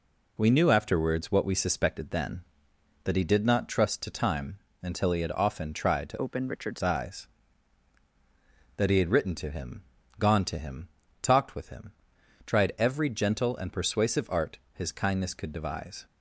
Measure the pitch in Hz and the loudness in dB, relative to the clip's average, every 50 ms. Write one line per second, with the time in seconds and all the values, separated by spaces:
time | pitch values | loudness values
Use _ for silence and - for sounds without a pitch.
0 | _ _ _ _ _ _ _ - 110 110 123 147 175 165 117 107 - - 95 82 | _ _ _ _ _ _ _ 2 4 6 6 6 6 6 4 4 4 2 2 2
1 | 80 80 80 82 78 - - 95 - 95 95 - - 92 - - - 80 - 82 | 4 2 2 0 0 2 2 2 2 2 -2 -2 0 -2 0 0 0 0 0 -2
2 | 78 - - 85 71 50 - 92 - _ _ _ _ _ _ _ _ _ _ _ | -8 -4 -4 -4 -4 -4 -8 -12 -14 _ _ _ _ _ _ _ _ _ _ _
3 | _ 98 85 92 90 82 101 104 104 117 120 120 - - - - 110 - - - | _ 0 0 0 2 4 2 4 4 4 2 2 0 -2 0 0 0 0 0 -8
4 | - 110 - - - 104 80 73 69 71 92 - _ _ _ _ - 90 92 - | -10 -12 -6 -2 -2 -2 0 -2 -4 -8 -10 -14 _ _ _ _ -8 -8 -4 0
5 | - 90 87 85 82 80 - - 98 104 - - 80 78 78 - - 95 80 71 | 0 0 0 0 -2 -2 -2 0 0 0 0 -4 -8 -8 -8 -2 0 0 0 0
6 | 78 - - - 131 127 - 127 131 131 - _ - 110 - - 92 90 85 71 | -2 -6 -6 -6 -6 -4 -4 -6 -6 -6 -6 _ -8 -10 -6 -2 -2 -2 -2 -2
7 | 62 - - - - _ _ _ _ _ _ _ _ _ _ _ _ _ _ _ | -4 -8 -14 -18 -20 _ _ _ _ _ _ _ _ _ _ _ _ _ _ _
8 | _ _ _ _ _ _ _ _ _ _ _ _ _ _ _ - 104 92 98 95 | _ _ _ _ _ _ _ _ _ _ _ _ _ _ _ -2 2 4 4 4
9 | 90 82 104 147 - 95 82 - - 73 73 76 67 62 - - - _ _ _ | 4 4 4 2 2 2 -4 -4 -6 -8 -6 -8 -10 -10 -12 -14 -16 _ _ _
10 | _ _ _ - 104 104 110 101 92 - - 76 73 73 65 67 92 - _ _ | _ _ _ 2 4 4 4 4 2 0 -4 -6 -8 -8 -10 -10 -12 -14 _ _
11 | _ _ _ _ - - 127 135 135 - - - - - - - - - _ _ | _ _ _ _ 2 4 4 4 4 0 -12 -14 -12 -12 -16 -16 -16 -18 _ _
12 | _ _ _ _ _ _ _ _ - - - 107 101 90 - - 110 127 135 151 | _ _ _ _ _ _ _ _ -6 0 2 2 4 2 2 0 0 0 0 0
13 | 156 143 107 - 104 101 107 - 127 120 123 - 90 87 - 92 85 - - 107 | -4 -4 -2 0 0 0 2 0 0 -2 -2 -4 -8 -6 -4 -4 -4 -2 0 0
14 | 110 113 - 143 117 - 92 85 80 73 - _ _ _ _ - 90 - - - | 0 2 0 -2 -2 0 0 0 0 -2 -6 _ _ _ _ -6 -6 -6 -4 -2
15 | - 98 95 95 95 - - - - 80 76 80 78 76 73 78 - 92 - - | -2 0 0 0 -2 -4 -6 -8 -10 -8 -6 -6 -6 -6 -6 -6 -10 -12 -16 -18
16 | - _ _ _ | -20 _ _ _